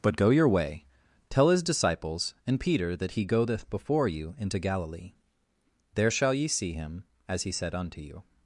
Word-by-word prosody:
But 105 - +2
go 100 +2 +5
your 150 +4 +7
way, 80 - -1 0.4
tell 135 +4 +6
his 180 0 +4
disciples 85 - 0
and 130 +1 +1
Peter 125 - 0
that 95 0 -5
he 110 - -2
goeth 115 +1 0
before 140 +8 0
you 80 -2 -7
into 100 -2 -3
Galilee: 90 -2 -5 0.8
there 110 +2 +3
shall 135 +3 +3
ye 145 +4 0
see 95 - -1
him, 80 +4 -10 0.2
as - - -2
he 95 - -6
said 90 -1 -4
unto 85 -3 -7
you." 70 -2 -16
95 Hz, 185 wpm, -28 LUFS, 85-130 Hz, 0.8 s, your